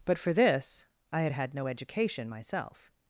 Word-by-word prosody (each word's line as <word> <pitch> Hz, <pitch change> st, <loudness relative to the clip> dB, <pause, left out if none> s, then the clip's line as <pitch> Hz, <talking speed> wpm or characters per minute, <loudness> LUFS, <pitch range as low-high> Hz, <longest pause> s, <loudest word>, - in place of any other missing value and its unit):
But 180 Hz, -, +3 dB
for 170 Hz, -, 0 dB
this 205 Hz, -, +5 dB, 0.3 s
I 160 Hz, -, +1 dB
had 155 Hz, -2 st, +1 dB
had 135 Hz, -1 st, -3 dB
no 135 Hz, -1 st, -4 dB
education 130 Hz, -, -2 dB
myself." 110 Hz, 0 st, -8 dB
140 Hz, 175 wpm, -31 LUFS, 130-175 Hz, 0.3 s, this